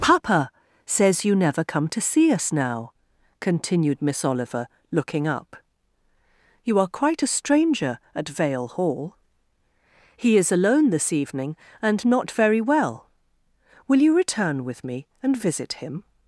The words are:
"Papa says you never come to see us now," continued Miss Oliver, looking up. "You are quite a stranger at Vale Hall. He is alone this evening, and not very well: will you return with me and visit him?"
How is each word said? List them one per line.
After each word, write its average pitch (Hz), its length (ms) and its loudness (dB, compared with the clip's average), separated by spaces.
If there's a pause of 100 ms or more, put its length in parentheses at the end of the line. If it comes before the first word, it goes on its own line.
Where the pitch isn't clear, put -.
"Papa 190 480 2 (360)
says 196 380 2
you 202 120 2
never 165 280 0
come 156 260 -2
to 226 120 -6
see 320 320 2
us - 180 -2
now," 120 400 -4 (480)
continued 165 600 0
Miss 147 240 -2
Oliver, 123 420 -4 (240)
looking 151 360 -2
up. - 280 -6 (1080)
"You 214 140 2
are 190 80 2
quite 302 360 -2
a 285 60 0
stranger 285 720 0 (160)
at 151 140 -6
Vale 135 400 -4
Hall. 156 480 -4 (1000)
He 226 200 4
is 180 140 4
alone 220 400 4
this 160 220 -2
evening, 143 440 -4 (240)
and 214 240 -2
not 247 260 2
very 220 300 2
well: 220 500 0 (760)
will 269 140 4
you 311 140 4
return 170 500 -2
with 123 180 -10
me 127 240 -10 (140)
and 262 160 0
visit 175 360 -4
him?" - 320 -12 (240)